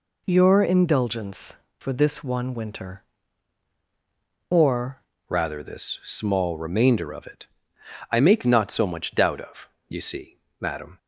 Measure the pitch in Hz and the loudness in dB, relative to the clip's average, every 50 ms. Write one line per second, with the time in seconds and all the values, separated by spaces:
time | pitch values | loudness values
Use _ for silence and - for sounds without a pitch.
0 | _ _ _ _ _ - 175 180 180 185 190 202 202 - 185 180 180 143 156 135 | _ _ _ _ _ 2 4 4 6 6 6 4 4 4 4 2 4 4 2 2
1 | 123 113 - 113 104 98 95 - - - - _ _ _ _ _ - 139 131 123 | 2 -2 -4 -6 -8 -8 -10 -12 -14 -14 -16 _ _ _ _ _ -6 -6 0 2
2 | 147 147 - - - 127 123 123 123 131 123 117 110 107 98 - 98 92 92 - | 0 0 0 -6 -6 -4 -4 -4 -4 -6 -6 -6 -8 -8 -8 -10 -10 -10 -12 -14
3 | _ _ _ _ _ _ _ _ _ _ _ _ _ _ _ _ _ _ _ _ | _ _ _ _ _ _ _ _ _ _ _ _ _ _ _ _ _ _ _ _
4 | _ _ _ _ _ _ _ _ _ _ 180 175 156 139 127 120 123 131 135 _ | _ _ _ _ _ _ _ _ _ _ 4 4 4 4 4 0 -2 -6 -8 _
5 | _ _ _ _ _ _ 90 87 82 78 76 73 73 78 80 - - - - - | _ _ _ _ _ _ -2 0 0 -2 -4 -8 -10 -10 -10 -10 -8 -8 -10 -8
6 | - - - - 110 104 98 95 90 87 82 78 80 80 87 104 120 131 123 95 | -8 -8 -6 -4 -2 0 0 0 0 -2 -4 -6 -6 -4 0 2 4 4 2 2
7 | 85 73 76 71 - - - _ - _ _ _ _ _ _ _ _ - - - | -2 -8 -10 -12 -14 -16 -20 _ -20 _ _ _ _ _ _ _ _ -20 -18 -18
8 | - _ - 117 135 170 220 220 - 123 120 113 101 - - - 110 92 87 80 | -6 _ 0 4 6 4 4 4 4 4 4 4 2 2 -2 -2 -2 -2 -2 -6
9 | - - - - 98 87 76 69 - - - - - _ _ _ _ _ - 85 | -8 -4 0 2 2 2 0 -4 -12 -16 -18 -20 -20 _ _ _ _ _ -8 -6
10 | - - - 69 - _ _ _ _ _ _ _ 107 82 73 - 76 76 82 _ | -4 -4 -6 -6 -10 _ _ _ _ _ _ _ -6 -6 -6 -8 -12 -14 -18 _
11 | _ | _